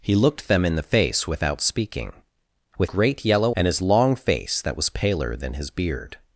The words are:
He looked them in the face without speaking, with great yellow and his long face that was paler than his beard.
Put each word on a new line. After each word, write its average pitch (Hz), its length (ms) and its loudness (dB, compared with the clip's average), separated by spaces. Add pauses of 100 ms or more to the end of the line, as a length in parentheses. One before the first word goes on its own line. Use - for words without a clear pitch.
He 101 140 0
looked 131 320 2
them 90 180 2
in 82 100 0
the 78 80 -2
face - 440 0
without 78 340 -4
speaking, 62 500 -6 (680)
with 92 120 0
great 110 400 0
yellow 110 320 2
and 90 100 2
his 87 160 2
long 113 340 4
face - 460 -2
that - 140 -6
was - 140 -4
paler 73 460 -2
than 65 180 -8
his 69 160 -8
beard. - 480 -6 (180)